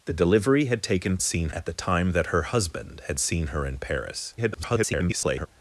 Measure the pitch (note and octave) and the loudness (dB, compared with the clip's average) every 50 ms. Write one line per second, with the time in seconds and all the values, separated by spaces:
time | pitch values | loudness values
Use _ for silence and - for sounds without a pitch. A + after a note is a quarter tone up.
0 | _ - E2 E2 F2 F2 G2+ A2 G2 C3+ C3+ C#3+ D3+ B2 A#2+ A2 - - G#2 F2+ | _ -4 2 2 4 6 6 6 6 4 4 4 4 2 0 -2 0 0 0 0
1 | - G2+ F#2 F2+ - - - F2 E2 D#2 - E2+ - - E2 - - - F2+ F2 | 2 0 0 0 0 -2 0 0 -2 -2 -4 -4 -6 -6 -8 -4 -2 0 2 2
2 | F2+ F#2 E2 F2 D#2+ - - E2+ D#2 - - A#2+ G2 E2 - C2 - - - - | 2 2 2 2 2 2 0 0 0 2 0 0 0 0 -4 -8 -10 -10 -16 -12
3 | - - D#2 - - - F2 E2+ D#2+ C#2 - D2+ C#2 C2+ C2 C2+ - - D2 C2 | -8 -6 -4 -2 -2 -2 0 -2 -2 -2 -2 -4 -4 -4 -6 -8 -6 -4 -4 -4
4 | A1 G1+ - - - - - - A#2 A2 - - - - A#2+ G#2+ - - - C#2 | -4 -8 -10 -10 -12 -10 -6 -2 -2 -2 -2 -4 -2 0 2 2 2 2 2 0
5 | E2+ F2 F2 - - D#2 C2+ C2 D2+ - _ _ | 2 0 0 0 0 0 0 -2 -4 -8 _ _